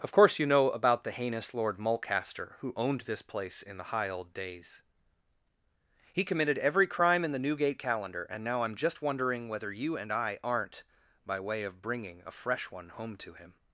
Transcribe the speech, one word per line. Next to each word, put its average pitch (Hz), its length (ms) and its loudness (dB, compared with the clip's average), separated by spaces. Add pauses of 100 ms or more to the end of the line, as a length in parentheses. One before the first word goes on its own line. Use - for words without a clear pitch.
Of - 80 -8
course - 280 10
you 151 80 2
know 139 240 6
about 120 320 4
the 113 80 -6
heinous 117 420 -6
Lord 110 240 0
Mulcaster 101 800 -2
who 135 160 -6
owned 127 260 0
this 110 200 -6
place 98 400 -6
in 98 160 -14
the 90 140 -10
high 107 180 -2
old 90 240 -8
days? 90 480 -10 (1300)
He 190 140 -2
committed 151 320 2
every 156 300 4
crime 175 360 4
in 151 100 0
the 131 120 -2
Newgate 143 320 2
Calendar, 98 460 -2
and 107 200 -8
now 120 200 0
I'm 110 100 -2
just 156 300 -2
wondering 127 440 -2
whether 107 240 -4
you 135 260 -4
and 107 140 -6
I 107 320 -2
aren't 117 400 -2 (420)
by 95 160 -2
way 107 220 -2
of 92 180 -6
bringing 104 440 -6
a 92 60 -10
fresh - 400 -4
one 87 180 -12
home 113 280 -10
to 85 160 -14
him." - 220 -20 (180)